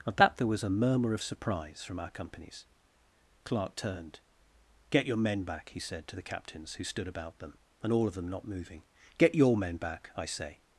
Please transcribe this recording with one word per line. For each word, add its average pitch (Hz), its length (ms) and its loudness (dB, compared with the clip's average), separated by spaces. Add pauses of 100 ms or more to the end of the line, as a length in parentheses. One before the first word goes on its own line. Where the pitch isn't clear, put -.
At 110 100 -2
that - 200 8
there 123 100 2
was 107 160 0
a 104 60 0
murmur 120 440 4
of 107 80 -2
surprise 82 640 -4
from 90 160 -8
our 82 100 -8
companies. - 560 -12 (800)
Clark 104 320 -2
turned. 87 440 -6 (680)
"Get 139 160 2
your 123 120 -2
men 104 280 2
back," 80 260 -8
he 87 100 -8
said 82 280 -8
to - 80 -14
the 92 60 -8
captains, - 520 -10
who 90 100 -8
stood 90 240 -6
about 82 300 -10
them. - 200 -14 (240)
And 110 100 0
all 117 160 4
of 92 60 -2
them 90 140 -6
not 92 200 -6
moving: 87 360 -10 (340)
"Get 170 160 6
your 131 220 8
men 87 220 0
back, 82 380 -8
I 82 100 -4
say. - 340 -8 (180)